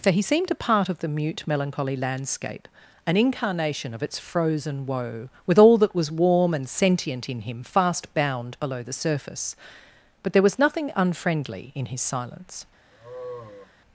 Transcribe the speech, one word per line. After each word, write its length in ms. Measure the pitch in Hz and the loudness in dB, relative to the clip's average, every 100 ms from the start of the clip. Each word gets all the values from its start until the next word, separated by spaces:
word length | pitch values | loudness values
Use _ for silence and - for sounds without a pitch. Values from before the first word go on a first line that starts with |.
for 100 | 202 | 4
He 100 | 180 | 2
seemed 280 | 202 302 370 | 2 0 0
a 60 | |
part 340 | - - 214 190 | -4 0 0 0
of 100 | 170 | -4
the 80 | 160 | -4
mute 360 | 151 151 - | -2 -4 -4
melancholy 500 | - 143 139 139 135 | -4 -2 -2 -4 -4
landscape, 720 | 135 131 131 135 - 117 110 - - - _ | -4 -4 -4 -6 -8 -8 -10 -16 -20 -20 _
an 120 | - 180 | 0 2
incarnation 760 | 254 254 214 175 156 143 127 | 2 0 -4 -2 -2 -4 -8
of 80 | 113 | -6
its 180 | - - | -8 -8
frozen 640 | - 175 160 156 151 139 | -4 0 0 0 -4 -6
woe, 440 | 131 131 120 113 123 - | -4 -4 -6 -8 -12 -10
with 140 | - 175 | 4 10
all 180 | 214 233 | 10 10
that 160 | 202 | 4
was 160 | 180 151 | 2 -2
warm 420 | 160 180 180 175 | 2 4 4 4
and 140 | 156 127 | 0 -4
sentient 640 | - 196 180 160 127 127 | 0 2 4 0 -6 -6
in 120 | 120 | -8
him 220 | 107 117 | -8 -10
fast 500 | 127 196 180 170 - | 0 2 2 -2 -4
bound 440 | 160 143 127 120 123 | -2 0 -2 -8 -6
below 240 | 143 127 | -6 -6
the 100 | 120 | -8
surface; 640 | 135 165 143 - - - - - - - _ _ _ | -4 -2 -2 -4 -10 -10 -12 -20 -20 -20 _ _ _
but 100 | 190 | 2
there 80 | 196 | 4
was 180 | 196 - | 4 4
nothing 320 | 294 330 285 | 0 0 -4
unfriendly 760 | - 180 165 180 156 131 95 131 | 0 0 0 -2 -2 -4 -10 -10
in 120 | 139 123 | -8 -8
his 140 | 123 | -6
silence. 640 | - 127 120 - 185 - - _ _ _ 523 508 494 494 508 508 494 _ _ | -6 -6 -8 -14 -18 -18 -20 _ _ _ -18 -14 -12 -12 -16 -20 -20 _ _